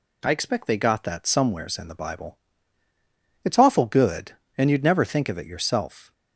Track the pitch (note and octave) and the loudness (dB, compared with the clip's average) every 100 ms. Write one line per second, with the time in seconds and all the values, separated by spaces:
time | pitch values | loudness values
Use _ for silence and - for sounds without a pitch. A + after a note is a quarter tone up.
0 | _ _ B2+ D3+ - A#3+ - G#2+ A#2+ A2 | _ _ -4 -4 -4 -6 -2 0 0 0
1 | - E2+ - - B2+ F2 E2 - E2+ E2 | -4 -6 -2 0 0 -2 -8 -10 -12 -10
2 | D#2+ D#2 E2 _ _ _ _ _ _ _ | -10 -10 -14 _ _ _ _ _ _ _
3 | _ _ _ _ - - C#4 - A#2 C#3 | _ _ _ _ -2 6 6 6 2 4
4 | A2+ D#2+ - - _ - C#3 C#3+ D3 F#3 | 2 0 -14 -20 _ -2 2 2 2 2
5 | B2+ D3+ C3 F2 D#2+ F2 - A#2 E2 - | 0 -2 -2 -6 -10 -8 -2 -2 -4 -14
6 | - _ _ | -20 _ _